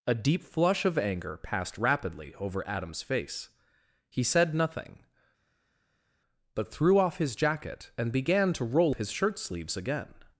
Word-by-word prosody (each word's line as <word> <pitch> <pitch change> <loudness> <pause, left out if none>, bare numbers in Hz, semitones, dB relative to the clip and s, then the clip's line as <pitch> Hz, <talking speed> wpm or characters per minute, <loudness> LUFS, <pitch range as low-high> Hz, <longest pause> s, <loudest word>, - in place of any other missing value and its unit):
A 120 - +3
deep 145 - +1
flush 175 +3 +2
of 185 -5 +2
anger 95 -4 -2
passed - - -5
rapidly - - 0
over 95 -1 -5
Adam's 90 -5 -5
face. - - -4 0.6
He 125 - -1
said 170 +5 +4
nothing, 160 0 -2 1.5
but - - -4
threw 180 +6 +6
off 185 -3 +3
his 145 - -1
jacket 155 0 -2
and 115 0 -1
began 175 +9 +3
to 130 - -3
roll 145 +3 +3
his 110 -3 -4
shirt 195 +1 0
sleeves 85 - -5
again. - - -4
150 Hz, 150 wpm, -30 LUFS, 110-175 Hz, 1.5 s, threw